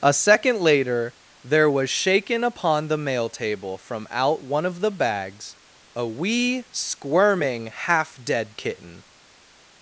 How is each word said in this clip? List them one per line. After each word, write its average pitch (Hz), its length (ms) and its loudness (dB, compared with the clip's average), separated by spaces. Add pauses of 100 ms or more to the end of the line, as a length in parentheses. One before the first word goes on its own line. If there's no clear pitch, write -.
A 143 100 6
second 214 480 4
later 123 540 2 (280)
there 151 260 4
was 135 200 0
shaken 202 540 0
upon 160 440 0
the 151 100 0
mail 127 320 -2
table 101 480 -4
from 110 340 -10
out 135 320 0
one 143 220 -2
of 175 160 -6
the 208 120 0
bags 104 640 -4 (380)
a 120 140 -4
wee, 233 640 -2
squirming, 143 1000 0
half 160 560 -2
dead 113 360 -2
kitten. 90 480 -10 (760)